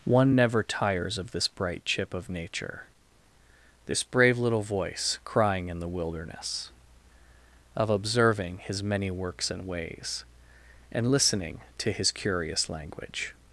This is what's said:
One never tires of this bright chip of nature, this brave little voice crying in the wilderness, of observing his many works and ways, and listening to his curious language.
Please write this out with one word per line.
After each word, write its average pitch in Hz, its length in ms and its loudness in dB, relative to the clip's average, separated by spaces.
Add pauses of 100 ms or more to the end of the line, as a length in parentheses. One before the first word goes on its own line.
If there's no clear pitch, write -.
One 131 320 6
never 120 280 4
tires 98 560 -2
of 90 140 -8
this - 140 -2
bright 87 380 -4
chip - 300 -4
of 90 160 -8
nature, - 560 -8 (1000)
this - 160 -2
brave 123 360 4
little 117 240 2
voice 95 640 -4
crying 95 420 2
in 87 120 -6
the 85 100 -4
wilderness, 82 800 -6 (1040)
of 110 140 0
observing 104 760 2
his 98 160 -4
many 101 280 0
works 90 400 -4
and 92 180 -6
ways, - 560 -8 (680)
and 120 220 2
listening 104 480 2 (200)
to - 120 0
his - 220 0
curious 85 560 -2
language. - 680 -8 (180)